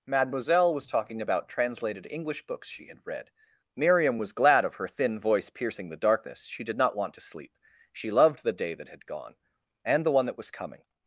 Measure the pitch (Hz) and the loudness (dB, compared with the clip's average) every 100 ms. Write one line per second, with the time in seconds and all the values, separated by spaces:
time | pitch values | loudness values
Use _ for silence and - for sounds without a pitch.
0 | - 135 131 135 123 175 175 147 - 120 | 0 0 2 0 2 4 4 2 0 -2
1 | 110 113 107 92 - - 123 117 113 98 | -2 -6 0 0 -2 -2 -2 0 -4 -4
2 | 90 156 151 143 - - - - 78 82 | -8 -8 -6 -8 -8 -10 -10 -16 -18 -16
3 | - 76 - _ _ _ _ - 160 180 | -10 -10 -10 _ _ _ _ -2 2 4
4 | 147 113 101 - 139 135 95 - 95 - | 2 0 -6 4 6 6 2 -4 -10 -2
5 | 127 107 110 104 - - 120 - 87 80 | -2 0 2 2 0 -6 -4 -4 -10 0
6 | 107 110 - - - - 113 113 131 101 | 2 2 0 -12 -10 -8 -8 0 0 0
7 | 95 - - 82 69 _ _ _ _ - | -6 -8 -14 -14 -16 _ _ _ _ -10
8 | 110 107 156 143 117 90 87 78 73 73 | 0 6 6 6 -4 -2 -6 -6 -12 -18
9 | - 76 58 _ _ _ _ _ 110 147 | -12 -12 -12 _ _ _ _ _ -2 0
10 | 160 135 123 - - - 85 - _ _ | 4 2 2 -6 -10 -10 -12 -12 _ _